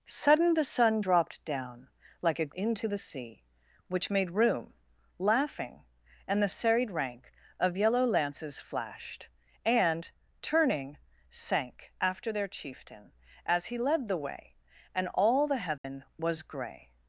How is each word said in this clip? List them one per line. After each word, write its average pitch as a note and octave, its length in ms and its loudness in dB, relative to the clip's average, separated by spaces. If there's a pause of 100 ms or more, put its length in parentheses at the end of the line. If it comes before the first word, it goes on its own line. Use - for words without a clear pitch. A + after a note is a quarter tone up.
Sudden D#4+ 520 4
the D#4+ 80 4
sun A3 380 4
dropped F#3 440 2
down B2+ 460 -6 (320)
Like E3 180 0
a D3+ 160 -2
into A3 340 -2
the G3+ 120 -2
sea, A#2+ 440 -4 (440)
Which F3+ 240 -2
made G3 180 0
room, F3+ 460 0 (420)
laughing, G#3 680 -2 (440)
and G#3 160 2
the G3 100 2
serried A#3 380 2
rank C3+ 420 -6 (260)
Of F3+ 180 2
yellow A#3 280 4
lances D3+ 540 0
flashed, - 680 -8 (380)
and, F3 420 2 (320)
turning, D#3+ 600 0 (320)
sank - 680 -2
After F#3 320 -2
their G#3 160 -2
chieftain, A#2+ 640 -14 (320)
as F3 220 0
he A#3+ 140 -4
led C4+ 280 0
the F#3+ 100 0
way, - 380 -8 (380)
And F#3 220 -2
all B3 320 4
the B3+ 180 -2
heaven C#3 400 -6 (140)
was E3 240 -2
gray. A#2 480 -10 (180)